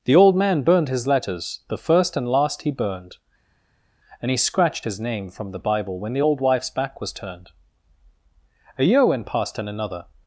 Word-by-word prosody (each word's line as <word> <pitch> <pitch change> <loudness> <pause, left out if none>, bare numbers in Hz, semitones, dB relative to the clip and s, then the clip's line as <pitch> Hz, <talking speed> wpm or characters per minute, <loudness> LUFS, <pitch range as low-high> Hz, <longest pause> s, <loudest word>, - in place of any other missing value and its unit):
The 130 - +5
old 195 +1 +9
man 190 -6 +2
burned 170 -2 +4
his 130 -2 -2
letters, 120 -11 -2
the - - -5
first 175 +2 +2
and 120 - -3
last 140 +4 +1
he 150 - 0
burned, 95 -8 -6 1.0
And 125 +2 -1
he - - 0
scratched 170 +2 +1
his 110 -2 -5
name 110 -5 -5
from 100 +2 -10
the 95 - -9
Bible 100 -2 -3
when 110 +5 -6
the 140 - 0
old 150 -1 +2
wife's 130 -1 +1
back 135 +1 -5
was - - -5
turned. 90 -3 -12 1.3
A - - +3
year - - +6
went - - 0
past - - -4
and 105 -1 -5
another. 105 -4 -7
125 Hz, 195 wpm, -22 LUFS, 105-150 Hz, 1.3 s, old